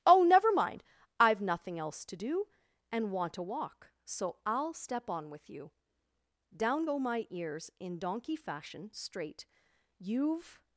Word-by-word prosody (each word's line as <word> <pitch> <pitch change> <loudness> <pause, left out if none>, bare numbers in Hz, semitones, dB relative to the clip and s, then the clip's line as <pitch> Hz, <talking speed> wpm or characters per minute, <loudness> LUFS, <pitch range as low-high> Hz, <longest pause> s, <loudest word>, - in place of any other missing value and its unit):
"Oh, 360 +1 +12
never 375 +5 +9
mind: 405 +1 +1 0.4
I've 220 -3 +8
nothing 175 -2 -2
else 155 -1 -6
to 190 - -11
do, 320 - -2 0.4
And 225 -3 -1
want 180 -1 -3
a 180 - -4
walk, 190 - -7
so - - -5
I'll 275 +9 0
step 240 - -6
on 160 -3 -5
with 150 0 -16
you." - - -14 0.8
Down 270 +9 +1
go 285 -2 -1
my 235 -3 -1
ears, 165 -3 -7
in 180 -2 -8
donkey 230 - -4
fashion, 210 - -10
straight; - - -8 0.5
You've 285 - -2
225 Hz, 150 wpm, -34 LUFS, -, 0.8 s, Oh